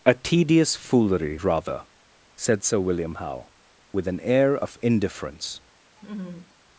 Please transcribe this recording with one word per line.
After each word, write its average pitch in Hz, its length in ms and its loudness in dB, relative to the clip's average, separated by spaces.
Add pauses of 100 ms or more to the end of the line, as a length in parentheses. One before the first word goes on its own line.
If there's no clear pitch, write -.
"A 123 120 6
tedious 160 600 2
foolery, 92 640 0
rather," 80 500 -2 (480)
said 107 280 0
Sir 110 160 0
William 85 360 -2
Howe, 69 340 -10 (440)
with 92 140 -2
an 90 140 -4
air 135 340 2
of - 280 -6
indifference. 95 800 -2 (1160)